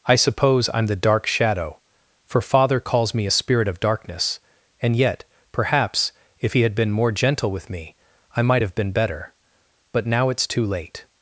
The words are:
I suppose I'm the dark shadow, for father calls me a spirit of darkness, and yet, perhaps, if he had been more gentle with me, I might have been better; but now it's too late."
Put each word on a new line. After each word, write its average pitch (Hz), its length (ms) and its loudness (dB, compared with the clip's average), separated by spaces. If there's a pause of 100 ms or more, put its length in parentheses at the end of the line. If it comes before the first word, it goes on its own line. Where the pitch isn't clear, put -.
I 131 100 6
suppose 131 580 2
I'm 113 140 0
the 104 80 0
dark 107 320 0
shadow, 92 520 -2 (460)
for - 160 0
father 131 380 2
calls 117 340 -2
me 107 140 -2
a 98 60 -2
spirit 117 360 0
of 92 140 -4
darkness, 107 580 -4 (420)
and 120 140 2
yet, 117 300 0 (260)
perhaps, - 640 -2 (260)
if - 140 -2
he 127 80 2
had 113 140 2
been 107 160 0
more 113 200 0
gentle 123 400 0
with 95 180 -8
me, 82 280 -12 (400)
I 117 60 2
might 123 200 4
have 98 140 -2
been 98 160 -2
better; 107 420 -4 (580)
but 113 140 -2
now 120 240 0
it's 127 160 -2
too 117 200 -2
late." 92 420 -6 (140)